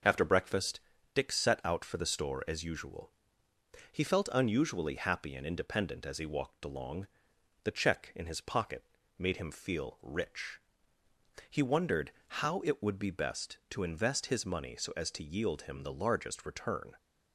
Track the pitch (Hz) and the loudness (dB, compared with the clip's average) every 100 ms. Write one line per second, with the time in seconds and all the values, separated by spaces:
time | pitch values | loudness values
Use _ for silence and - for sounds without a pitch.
0 | 104 - 85 95 - 95 - - _ _ | 6 6 6 6 6 0 0 -6 _ _
1 | _ - - - - 107 85 85 - 90 | _ 0 0 2 4 4 2 0 -2 -4
2 | 85 - 71 67 - 80 82 78 69 50 | -2 -2 -2 -2 -4 -4 -4 -6 -8 -12
3 | - _ _ _ _ _ _ - - - | -16 _ _ _ _ _ _ -20 -10 -4
4 | 147 190 202 127 120 110 156 95 78 67 | 2 2 4 4 4 4 2 2 -2 0
5 | 95 90 73 67 71 85 - 107 90 64 | 0 0 -2 -6 -4 -4 0 0 0 -4
6 | 71 78 78 73 67 _ 73 67 64 82 | -6 -6 -2 -2 -4 _ -8 -6 -6 -6
7 | 101 _ _ _ _ _ - - 131 92 | -8 _ _ _ _ _ -4 2 2 2
8 | - - 82 80 - 123 110 65 _ _ | -2 -10 -8 -8 -2 -2 0 -8 _ _
9 | _ - 90 87 82 - - 82 67 - | _ -4 -2 -2 -6 -6 -4 -2 -4 -10
10 | - 78 - - - - _ _ _ _ | -6 -4 -4 -6 -10 -12 _ _ _ _
11 | _ _ _ - - - 131 151 175 85 | _ _ _ -20 -4 0 4 2 4 0
12 | 71 - _ - 147 190 170 143 104 95 | 0 -10 _ -2 -2 0 0 2 0 0
13 | 101 87 69 - - - _ - 87 80 | -4 0 -2 -2 -8 -12 _ -4 -2 2
14 | 113 143 - 123 95 85 65 - - - | 2 2 0 -2 0 -2 -4 -6 -6 -4
15 | 82 - 76 90 107 76 - 67 69 67 | -6 -6 -4 0 0 -2 -6 -8 -8 -2
16 | 107 107 - - - - - 98 - - | 2 2 0 -8 -8 -6 -4 -4 -6 -18
17 | _ _ _ | _ _ _